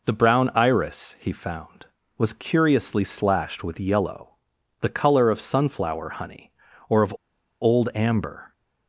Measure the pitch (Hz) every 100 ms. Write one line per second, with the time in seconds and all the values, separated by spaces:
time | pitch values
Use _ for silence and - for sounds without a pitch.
0 | - 110 117 123 131 117 120 113 76 -
1 | - - - 87 - 80 - _ - _
2 | _ - 113 - - 165 160 131 - 107
3 | 95 - 101 95 78 - 90 80 95 104
4 | 87 - - _ _ _ _ _ - -
5 | 147 139 117 101 - 135 143 - 85 80
6 | 78 - 90 - _ _ _ - _ 110
7 | 104 - _ _ _ _ 117 123 117 107
8 | 113 113 78 - - _ _ _